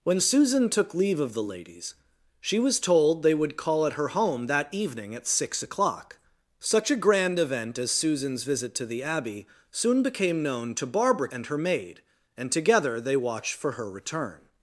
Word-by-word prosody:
When 180 +2 +2
Susan 265 +4 +5
took 205 -6 0
leave 190 -1 +1
of 135 -6 -2
the 110 -1 -3
ladies, 85 -5 -10 0.5
she 200 - -1
was 245 +1 +3
told 165 -5 +4
they 155 0 +5
would 150 -1 -1
call 155 -1 0
at 150 - -1
her 145 -1 -3
home 170 - -1
that 145 +2 0
evening 120 - -6
at 120 - -11
six - - +1
o'clock. - - -3 0.4
Such 220 +4 +2
a 290 - +4
grand 195 -6 +3
event 130 -8 -2
as 125 -2 -2
Susan's 140 -6 0
visit 130 -4 -3
to 125 - -2
the 120 +2 -7
Abbey 125 -10 -5 0.3
soon 245 +3 +2
became 190 - 0
known 120 -5 -4
to 140 - -3
Barbara 245 - +1
And 125 -2 -9
her 150 - -4
maid, 160 - -3 0.3
and 125 +1 -7
together 165 - +3
they 135 +3 0
watched 120 -4 -3
for 150 - -3
her 120 -4 -8
return. 100 0 -7
150 Hz, 190 wpm, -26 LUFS, 120-190 Hz, 0.5 s, Susan